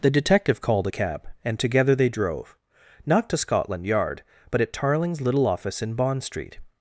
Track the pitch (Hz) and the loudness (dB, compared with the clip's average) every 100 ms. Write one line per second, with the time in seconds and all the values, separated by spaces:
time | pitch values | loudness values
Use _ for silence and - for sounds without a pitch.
0 | 139 143 143 196 - 117 - 104 95 - | 4 2 4 4 4 -2 0 0 0 -2
1 | 92 76 - - 120 113 120 127 131 131 | -4 -4 -10 -8 -6 -2 0 2 4 4
2 | 127 113 95 73 - _ _ _ _ - | 2 0 -2 -4 -10 _ _ _ _ -14
3 | - 185 - 160 - 104 - 90 95 107 | 0 0 2 -4 0 0 0 -4 0 0
4 | 80 71 _ _ - 123 117 - 139 151 | 0 -6 _ _ -4 -2 -2 0 0 0
5 | 175 160 127 139 120 90 101 - 110 117 | -2 -2 0 2 2 0 -4 -6 -6 -2
6 | 131 135 - - 57 - - _ | -2 -2 -6 -10 -10 -14 -18 _